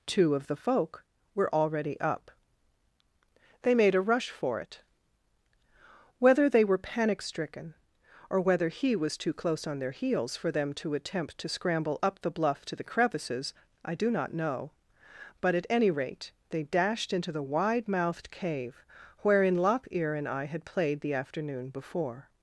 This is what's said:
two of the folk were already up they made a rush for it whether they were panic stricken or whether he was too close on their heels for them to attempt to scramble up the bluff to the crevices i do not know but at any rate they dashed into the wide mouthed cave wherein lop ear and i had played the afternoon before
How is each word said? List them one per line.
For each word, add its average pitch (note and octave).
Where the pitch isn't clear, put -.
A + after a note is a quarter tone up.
two E3
of C#3
the D3
folk A3
were G3
already D#3
up -
they B3
made G3+
a F#3
rush A3+
for A#2+
it -
whether C4
they A3
were F#3+
panic A3
stricken -
or F#3+
whether F3
he B3+
was D3+
too E3
close D#3+
on C#3+
their C3
heels D#3+
for E3+
them C#3+
to D3+
attempt D3
to E3
scramble D#3
up G3
the E3
bluff D3+
to -
the -
crevices C#3
i E3
do A3
not D#3+
know D3+
but F3+
at F3
any A#3
rate C#3
they D#3+
dashed F#3+
into F3
the D3+
wide G3
mouthed F3
cave C#3
wherein G3
lop G3
ear D#3
and D3
i C3+
had D#3
played D3
the C#3+
afternoon C3+
before C3+